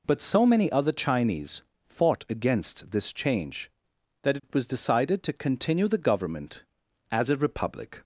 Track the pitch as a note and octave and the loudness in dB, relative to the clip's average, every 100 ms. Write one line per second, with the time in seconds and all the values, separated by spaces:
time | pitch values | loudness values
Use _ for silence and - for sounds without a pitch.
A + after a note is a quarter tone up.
0 | - D3 - G3 A#3+ A3+ G3 C3+ C#3+ D3+ | 0 0 2 4 6 4 4 2 0 0
1 | - B2 A#2 D#2+ C#2+ - _ _ _ - | 0 2 2 0 -6 -10 _ _ _ 0
2 | E3+ B2+ - A2+ A#2+ A#2 - - - G#2 | 0 0 -4 -2 0 0 -2 -10 -4 -4
3 | - - D3 A#2 D2 - - _ _ _ | -4 -4 -2 -2 -4 -10 -14 _ _ _
4 | _ _ C#3 C#3 _ C#3+ A#2+ B2+ - A#2+ | _ _ -2 -2 _ -2 -2 -4 0 2
5 | C#3+ F#3+ - - C#3+ B2+ - E3 G3+ G3+ | 2 -2 -4 -4 -2 -2 0 0 0 0
6 | C3+ G2+ E2+ D#2+ D2 - _ _ _ _ | 2 0 -2 -6 -10 -16 _ _ _ _
7 | _ A2+ B2 C#3+ D3 - F2 - A2 - | _ -2 0 0 -2 -2 -6 -4 -14 -16